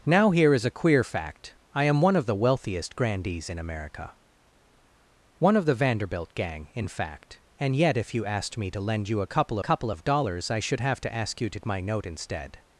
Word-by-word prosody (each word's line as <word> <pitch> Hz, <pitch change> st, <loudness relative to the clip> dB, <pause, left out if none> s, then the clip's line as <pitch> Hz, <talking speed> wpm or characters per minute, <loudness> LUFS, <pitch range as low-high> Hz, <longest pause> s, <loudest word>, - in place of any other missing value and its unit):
Now 200 Hz, +8 st, +7 dB
here 160 Hz, -4 st, +7 dB
is 130 Hz, -3 st, +2 dB
a 125 Hz, -, +1 dB
queer 150 Hz, -7 st, +5 dB
fact: -, -, -8 dB, 0.2 s
I 140 Hz, -, +3 dB
am 145 Hz, 0 st, +4 dB
one 190 Hz, +1 st, +6 dB
of 165 Hz, -7 st, +2 dB
the 120 Hz, -2 st, 0 dB
wealthiest 110 Hz, -6 st, 0 dB
grandees 95 Hz, -, -3 dB
in 85 Hz, -2 st, -7 dB
America 80 Hz, -2 st, -10 dB, 1.3 s
one 195 Hz, +6 st, +7 dB
of 205 Hz, -, +2 dB
the 150 Hz, -, +5 dB
Vanderbilt 105 Hz, -10 st, -1 dB
gang, 75 Hz, -4 st, -6 dB
in -, -, -4 dB
fact -, -, -9 dB, 0.2 s
and 135 Hz, -2 st, 0 dB
yet 155 Hz, -3 st, +4 dB
if 115 Hz, -, -3 dB
you 115 Hz, -3 st, -2 dB
asked 105 Hz, +2 st, -4 dB
me 100 Hz, -3 st, -3 dB
to 105 Hz, -, -7 dB
lend 105 Hz, 0 st, -2 dB
you 110 Hz, -3 st, 0 dB
a 95 Hz, -, -4 dB
couple -, -, 0 dB
couple -, -, 0 dB
of 80 Hz, -, -7 dB
dollars 140 Hz, -12 st, 0 dB
I 115 Hz, -1 st, 0 dB
should -, -, -1 dB
have 135 Hz, -3 st, 0 dB
to -, -, -5 dB
ask 115 Hz, 0 st, -4 dB
you 115 Hz, -, -1 dB
to 105 Hz, -, -9 dB
my 100 Hz, -4 st, -3 dB
note 100 Hz, +1 st, -4 dB
instead. 80 Hz, -4 st, -9 dB
110 Hz, 215 wpm, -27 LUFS, 95-140 Hz, 1.3 s, Now